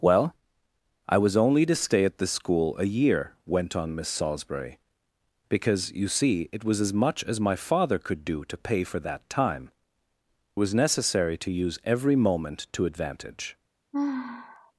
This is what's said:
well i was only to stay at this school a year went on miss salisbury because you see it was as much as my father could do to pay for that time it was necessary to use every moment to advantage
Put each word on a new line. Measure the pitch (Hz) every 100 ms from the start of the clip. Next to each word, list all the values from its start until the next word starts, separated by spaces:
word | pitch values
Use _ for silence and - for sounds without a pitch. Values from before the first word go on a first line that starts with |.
well | 90 92 156 _ _ _ _ _ _ _ -
i | 98
was | 104 104
only | 117 143
to | 160
stay | 165 - 107
at | 95 -
this | 95
school | - - 85 80 -
a |
year | 101 110 139 85 67 _
went | - 90 87
on | 92 80
miss | 80 80
salisbury | - 78 76 - 71 62 - _ _ _ _ _ _ _
because | 104 120 98 -
you | - 98
see | - 143 90 82
it | 104
was | 110 104
as | 101
much | 101 131 -
as | - 110
my | 101
father | 92 - 170 165 95
could | - 82
do | 76 78
to | 71 -
pay | - 101
for | 90 87
that | 78 71 _
time | - 123 69 65 _ _ _ _ _ _ _ _
it | -
was | 101
necessary | 110 151 - - 98 85 82
to | -
use | 90 90 82
every | 110 120 139
moment | 139 104 87 76 76 -
to | - 87
advantage | 78 76 64 55 - - - _ _ _ 285 285 262 247 240 - - -